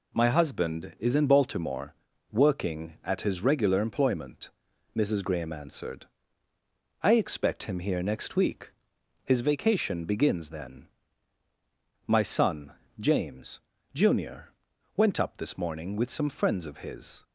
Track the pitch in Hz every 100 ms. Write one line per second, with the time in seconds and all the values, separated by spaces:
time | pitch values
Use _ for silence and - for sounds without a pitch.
0 | _ 117 120 143 160 104 82 82 87 -
1 | 120 139 143 139 131 90 80 65 71 _
2 | _ _ _ 107 147 - 90 78 80 80
3 | 87 95 104 90 110 147 101 92 113 -
4 | 135 87 65 - - _ _ _ _ 110
5 | 104 104 92 90 80 78 71 - 67 67
6 | - _ _ _ _ _ _ _ _ _
7 | 175 233 - - 90 - - 92 95 90
8 | 92 110 - - 165 - - _ _ _
9 | _ _ - 127 131 147 226 214 - 85
10 | 85 104 143 90 78 78 65 65 73 _
11 | _ _ _ _ _ _ _ _ _ _
12 | - 110 104 - 117 78 73 - _ -
13 | 113 147 147 131 - - _ _ _ 135
14 | 202 117 69 65 78 _ _ _ _ -
15 | 214 - 87 - - - 87 80 87 104
16 | 120 - 147 - 190 98 80 - 82 60
17 | - - _